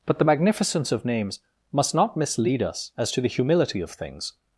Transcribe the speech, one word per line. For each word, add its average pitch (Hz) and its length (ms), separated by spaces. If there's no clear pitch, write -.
But 147 140
the 160 60
magnificence 160 680
of 117 140
names 110 340
must 139 220
not 151 220
mislead 123 460
us - 360
as 117 140
to 131 100
the 123 80
humility 135 520
of 82 100
things. - 420